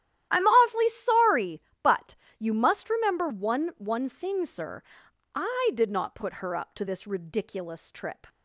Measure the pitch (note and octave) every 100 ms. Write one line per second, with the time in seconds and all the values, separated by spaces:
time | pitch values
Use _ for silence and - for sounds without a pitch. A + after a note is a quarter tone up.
0 | _ _ _ F4+ G4+ A#4 A#4 A4 A#4 -
1 | - A4+ A4+ D4 F#3 D#3 _ _ C#4 G#3
2 | - - _ _ A3 A3 B3 G4+ - A4+
3 | A4 F4 E4+ G#3 G#3 B3+ E4 - G3+ A3+
4 | C4 - F#4 G4 E4 - D#3+ F2+ _ -
5 | _ _ _ - F#4 B4+ B4 A3+ A3 G3
6 | - - G3 - F3+ E3+ - - F#3+ F#3+
7 | G#3 G3 E3 G#3 - F#3 E3+ E3 - -
8 | E3+ - - _